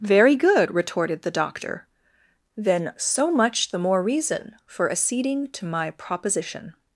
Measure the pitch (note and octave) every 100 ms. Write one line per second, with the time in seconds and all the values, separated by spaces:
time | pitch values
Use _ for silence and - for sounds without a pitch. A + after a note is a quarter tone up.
0 | G#3 G3 A#3+ C#4 F4 F#4+ E3+ F3 E3+ -
1 | E3 D#3 F3 E3 D3+ - - - _ _
2 | _ _ _ _ _ - G3+ F3 E3 -
3 | - - D#4 D#4 A3+ A3+ - F3+ F3+ F#3+
4 | F#3+ D4 D#4 - - _ _ - E3+ F3+
5 | - A#3+ C4 C#4 C#4 - F3 E3 D#3+ -
6 | - - - E3+ D#3 - - - _